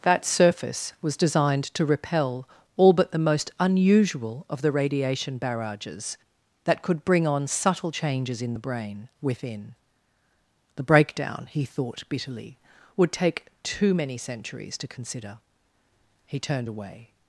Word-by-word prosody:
That 180 Hz, 0 st, +4 dB
surface 175 Hz, -1 st, +3 dB
was 150 Hz, -4 st, -3 dB
designed 145 Hz, -4 st, +3 dB
to 165 Hz, -, +2 dB
repel 145 Hz, -4 st, -1 dB, 0.3 s
all 190 Hz, 0 st, +9 dB
but 185 Hz, 0 st, +2 dB
the 165 Hz, -, -2 dB
most 155 Hz, -2 st, +1 dB
unusual 185 Hz, -, +3 dB
of 145 Hz, -, -7 dB
the 155 Hz, -1 st, +3 dB
radiation 140 Hz, -2 st, -1 dB
barrages 115 Hz, -5 st, -6 dB, 0.5 s
that -, -, +1 dB
could 170 Hz, -5 st, -2 dB
bring 175 Hz, -4 st, +4 dB
on 140 Hz, -1 st, 0 dB
subtle 175 Hz, +2 st, +1 dB
changes 130 Hz, -6 st, -3 dB
in 120 Hz, -1 st, -4 dB
the 115 Hz, -, -6 dB
brain 110 Hz, -2 st, -8 dB
within. 120 Hz, -6 st, -6 dB, 1.0 s
The 140 Hz, -, -6 dB
breakdown, 150 Hz, 0 st, +4 dB
he 150 Hz, -3 st, -2 dB
thought 125 Hz, -1 st, -6 dB
bitterly, 130 Hz, -3 st, -8 dB, 0.4 s
would 180 Hz, -4 st, +3 dB
take 170 Hz, -2 st, -1 dB, 0.2 s
too 200 Hz, -2 st, +1 dB
many 140 Hz, -7 st, -3 dB
centuries 120 Hz, -2 st, -9 dB
to -, -, -8 dB
consider. 115 Hz, -3 st, -11 dB, 0.9 s
He 140 Hz, -, -7 dB
turned 130 Hz, -4 st, -4 dB
away 110 Hz, 0 st, -13 dB
140 Hz, 140 wpm, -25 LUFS, 125-160 Hz, 1.0 s, all